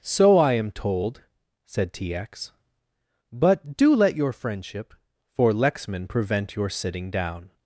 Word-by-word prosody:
"So 195 -2 +6
I 145 -5 +5
am 110 -3 -2
told," 95 -3 -4 0.4
said 95 -2 -4
T. 85 -3 -7
X., 90 - -10 0.8
"but 145 +2 +1
do 295 +2 +6
let 200 - +4
your 145 -4 -1
friendship 105 -3 -9 0.4
for 120 -3 +3
Lexman 105 -6 -2
prevent 105 -3 -3
your 100 -2 -3
sitting 90 0 -6
down." 85 -1 -6
105 Hz, 140 wpm, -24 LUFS, 95-140 Hz, 0.8 s, So